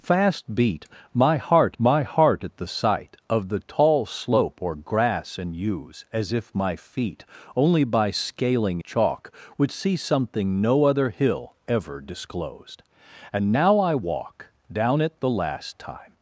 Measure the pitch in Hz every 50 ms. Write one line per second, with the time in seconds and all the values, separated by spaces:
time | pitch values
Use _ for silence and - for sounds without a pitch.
0 | _ - 175 185 196 202 170 - _ - 110 120 123 113 85 78 - - - -
1 | - _ _ 120 127 147 160 139 - - 170 165 135 95 - - 113 120 139 156
2 | 135 - - - 160 143 101 - - - _ - 90 85 - - - 110 101 -
3 | - _ - _ _ _ 113 113 98 92 104 95 _ - - - 147 160 156 139
4 | 110 - - - - - 120 135 104 - _ - 90 87 80 76 76 - 110 107
5 | 117 117 101 87 - - - - 90 87 82 82 95 107 98 78 71 69 - -
6 | - _ - 113 107 90 113 117 - _ - 98 95 95 85 - - _ _ 131
7 | 123 98 76 - - _ - - - - - 127 139 170 175 160 143 120 110 113
8 | 107 104 95 - - - _ - 127 123 127 120 110 98 87 85 82 - - 120
9 | 110 80 65 - - - _ - - - - - 143 135 - - - 196 190 160
10 | - - 156 135 127 - - 110 98 95 95 95 104 113 127 147 147 143 135 139
11 | 135 123 - - 143 123 92 65 60 - _ _ _ - 120 110 85 80 71 71
12 | 69 71 87 - - - - 90 82 71 58 - - - - _ _ _ _ _
13 | _ - - - - - - 104 101 101 107 135 160 190 214 208 190 175 156 131
14 | 92 85 80 65 - - _ - - _ _ _ _ _ 85 107 110 120 135 156
15 | 156 160 _ _ - 131 120 98 85 76 71 - - - - - - - 65 -
16 | - - _ _